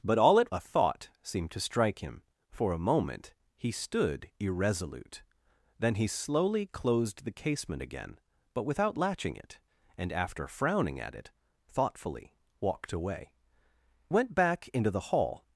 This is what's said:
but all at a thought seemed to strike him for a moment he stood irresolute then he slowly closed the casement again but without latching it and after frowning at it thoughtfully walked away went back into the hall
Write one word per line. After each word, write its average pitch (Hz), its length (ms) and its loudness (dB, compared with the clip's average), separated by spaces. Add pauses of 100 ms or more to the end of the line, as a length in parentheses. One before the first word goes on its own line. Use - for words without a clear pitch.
but 110 140 4
all 156 220 8
at 240 120 2
a 90 80 -4
thought - 500 0 (120)
seemed 85 300 -4
to - 80 -6
strike 110 380 0
him - 240 -10 (280)
for 104 220 0
a 82 60 0
moment 85 560 0 (220)
he 123 140 -4
stood 104 680 -2
irresolute 92 840 -2 (560)
then 113 180 0
he 110 100 2
slowly 190 600 0
closed 117 580 0
the 110 80 -6
casement 90 500 -4
again - 380 -12 (320)
but 120 120 -4
without 190 320 0
latching 165 400 -2
it - 220 -18 (400)
and 90 140 -4
after 80 340 -2
frowning 135 540 0
at 57 140 -10
it - 160 -16 (360)
thoughtfully - 680 -4 (240)
walked - 320 -4
away 87 400 -6 (760)
went 226 260 2
back 175 360 2
into 110 200 2
the 92 220 -2
hall 87 340 0 (100)